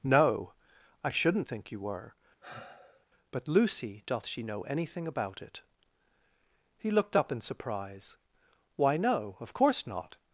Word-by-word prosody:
"No; 140 +3 +5 0.5
I - - 0
shouldn't 175 +4 +3
think 115 -3 -9
you 105 - -8
were. 100 0 -7 1.2
But - - -6
Lucy 150 - +3
doth 120 -6 -2
she 120 - -4
know 105 -2 -5
anything 165 +3 -4
about 100 -11 -4
it?" - - -14 1.1
He 220 - -3
looked 205 -1 +3
up 200 - +5
in 115 - -3
surprise. 100 -4 -7 0.6
"Why, 140 +1 +4
no; 170 - +1
of - - -12
course 275 +1 +4
not." - - -8
140 Hz, 140 wpm, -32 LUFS, -, 1.2 s, No